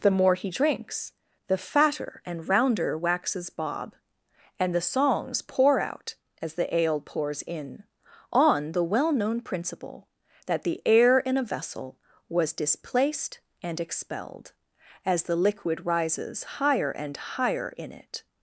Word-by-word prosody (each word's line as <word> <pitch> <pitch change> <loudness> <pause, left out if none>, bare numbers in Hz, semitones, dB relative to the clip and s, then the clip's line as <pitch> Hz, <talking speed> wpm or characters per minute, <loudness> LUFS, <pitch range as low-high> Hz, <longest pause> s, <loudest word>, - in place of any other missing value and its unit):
The 200 - +6
more 185 -1 +5
he 185 +2 -4
drinks, 290 - -1 0.3
the 190 -1 +1
fatter 290 +4 +1
and 170 -2 -7
rounder 205 -5 +3
waxes 175 +1 -1
Bob; 155 -2 -6 0.6
and 185 -1 0
the 175 - +2
songs 270 +10 +1
pour 275 +2 +4
out - - -5 0.3
as 160 -1 -6
the 175 - -1
ale 160 -2 +2
pours 150 0 -4
in, 155 +1 -8 0.5
on 245 - +5
the 175 +1 +1
well 230 - +2
known 230 -3 0
principle, 180 -6 -7 0.4
that - - -1
the 345 +2 -2
air 245 +3 +8
in 260 0 0
a 265 - +1
vessel 130 - -7 0.3
was 165 -2 +1
displaced 255 - 0 0.2
and 170 -1 -5
expelled, 170 - -7 0.5
as 180 -3 +2
the 170 - -1
liquid 175 -3 0
rises 170 -2 -1
higher 285 -2 +1
and 145 -1 -7
higher 255 -1 -2
in - - -9
it. - - -11
185 Hz, 145 wpm, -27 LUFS, 165-255 Hz, 0.6 s, air